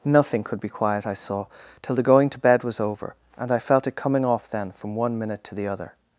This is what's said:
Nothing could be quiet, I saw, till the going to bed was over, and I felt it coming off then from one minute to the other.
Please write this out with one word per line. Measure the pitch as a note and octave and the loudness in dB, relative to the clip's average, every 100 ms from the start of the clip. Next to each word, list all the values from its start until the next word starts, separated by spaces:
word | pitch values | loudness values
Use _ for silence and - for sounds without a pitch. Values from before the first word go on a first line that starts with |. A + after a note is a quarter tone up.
Nothing | D3 D3 C#3 A#2 | 6 4 4 -2
could | - G2+ | -4 -8
be | G#2 | -8
quiet, | - G#2+ G#2 G#2 | -2 -2 0 -4
I | |
saw, | G2 - G2+ G2+ - - - | -8 -4 -4 -6 -14 -20 -14
till | - | -4
the | B2+ | 0
going | B2+ C3+ C#3 | 6 6 6
to | C3 | 2
bed | B2 B2 | 4 4
was | B2 A2 | 2 -4
over, | G#2+ G#2 - - _ - | -4 -6 -12 -16 _ -10
and | B2 | -2
I | A#2+ | -2
felt | - C3+ C3 | 2 2 2
it | - | -4
coming | C#3+ C3+ | -2 0
off | B2+ A#2 - | 2 0 -2
then | A2 F#2+ | -8 -8
from | - G#2+ G#2+ | -10 -10 -4
one | A#2+ A2+ | -4 -4
minute | A2 G#2 | -6 -8
to | - | -10
the | G2 G2+ | -8 -6
other. | G2 E2+ _ _ | -8 -12 _ _